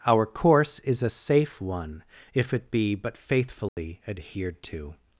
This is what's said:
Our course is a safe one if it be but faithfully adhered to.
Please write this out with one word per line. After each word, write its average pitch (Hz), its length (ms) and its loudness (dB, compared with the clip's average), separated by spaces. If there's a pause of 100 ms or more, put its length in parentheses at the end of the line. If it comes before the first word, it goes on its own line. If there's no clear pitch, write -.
Our 110 220 4
course 151 540 4
is 127 240 -2
a 117 80 0
safe - 500 0
one 85 440 -8 (300)
if 127 200 0
it - 180 -6
be 107 240 0
but 104 240 -8
faithfully 101 880 -4
adhered 92 580 -8
to. 76 320 -10 (240)